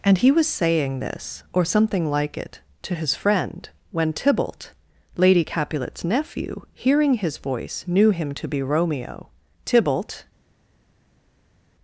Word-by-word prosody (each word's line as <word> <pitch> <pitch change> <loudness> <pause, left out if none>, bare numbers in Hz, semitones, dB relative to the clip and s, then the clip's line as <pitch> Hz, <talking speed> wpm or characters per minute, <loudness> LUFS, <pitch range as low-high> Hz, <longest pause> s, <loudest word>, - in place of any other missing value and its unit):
And 195 -1 +6
he 255 +8 +6
was 320 +1 +4
saying 160 - 0
this, - - -7
or 180 - +3
something 190 -2 +1
like 145 0 -2
it, - - -9 0.2
to 180 - -3
his 160 -4 0
friend, 205 -2 -1 0.2
when 160 -1 0
Tybalt, 280 - -1 0.4
Lady 185 -1 +6
Capulet's 150 -4 -4
nephew, 245 - -3
hearing 280 +1 +3
his 175 - -3
voice, 135 +3 -6
knew 195 +5 +5
him 160 -7 -3
to - - -7
be 145 -2 -3
Romeo. 150 -1 -2 0.4
Tybalt - - +1
170 Hz, 130 wpm, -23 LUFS, 150-205 Hz, 0.4 s, And